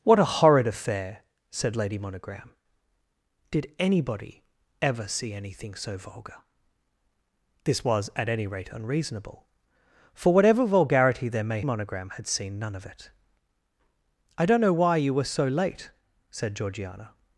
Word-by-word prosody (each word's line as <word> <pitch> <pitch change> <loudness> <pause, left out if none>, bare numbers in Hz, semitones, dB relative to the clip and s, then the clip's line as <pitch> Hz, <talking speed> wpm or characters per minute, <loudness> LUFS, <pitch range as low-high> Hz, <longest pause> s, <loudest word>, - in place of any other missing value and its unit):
"What 225 -1 +8
a 195 - +2
horrid 150 -6 +8
affair!" 100 -3 -5 0.3
said - - -3
Lady 105 -2 -3
Monogram. 100 0 -12 1.0
"Did 150 -2 -3
anybody 175 - -1 0.4
ever 115 -7 -1
see 110 +2 -4
anything 100 +1 -12
so 100 0 -8
vulgar?" 95 +1 -16 1.3
This - - 0
was 105 -2 0
at 115 - -2
any 115 -3 -2
rate 95 -2 -10
unreasonable, 115 -1 -6 0.7
for 175 - +3
whatever 220 +6 +7
vulgarity 135 - +4
there 110 -2 -3
may 110 0 -4
Monogram 105 -7 -5
had 115 - -13
seen 100 0 -3
none 110 -2 -7
of 95 - -13
it. - - -18 1.3
"I 165 - +2
don't 235 +5 +5
know 200 -4 +5
why 170 0 +3
you 140 -3 +1
were 135 -1 -2
so 150 -3 +2
late," 175 +8 -3 0.4
said 115 -3 -6
Georgiana. 100 +1 -9
115 Hz, 140 wpm, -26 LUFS, 100-150 Hz, 1.3 s, What